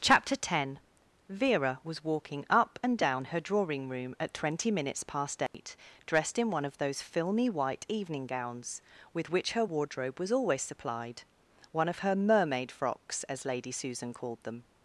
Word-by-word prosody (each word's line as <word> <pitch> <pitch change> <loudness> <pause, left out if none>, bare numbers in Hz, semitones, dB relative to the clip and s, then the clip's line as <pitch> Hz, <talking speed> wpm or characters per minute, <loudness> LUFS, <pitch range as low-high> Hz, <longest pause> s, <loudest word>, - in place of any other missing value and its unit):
CHAPTER 275 - +8
ten 140 - 0 0.5
Vera 195 - +3
was 160 -1 -8
walking 150 -2 -3
up 230 +1 +6
and 245 -1 +2
down 130 -2 +1
her 170 - +1
drawing 155 -8 0
room 125 0 -6
at - - -4
twenty 160 +9 0
minutes 150 -9 -1
past 145 0 -3
eight, - - -6 0.3
dressed 160 +8 +3
in 235 -2 +3
one 150 -3 0
of 140 0 -5
those 140 -1 -1
filmy 200 +9 +1
white 135 - -1
evening 175 -11 -3
gowns 120 -1 -5 0.3
with 165 -2 -3
which 180 +2 +2
her 230 0 +3
wardrobe 145 - -2
was 185 +5 -2
always 245 - +3
supplied, 115 0 -6 0.5
one 160 +1 +2
of 175 - -4
her 195 0 +2
mermaid 190 - +4
frocks, - - -3
as 135 -1 -5
Lady 125 -1 -3
Susan 120 -2 -4
called 120 -1 -8
them. 115 +2 -9
150 Hz, 170 wpm, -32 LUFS, 130-195 Hz, 0.5 s, CHAPTER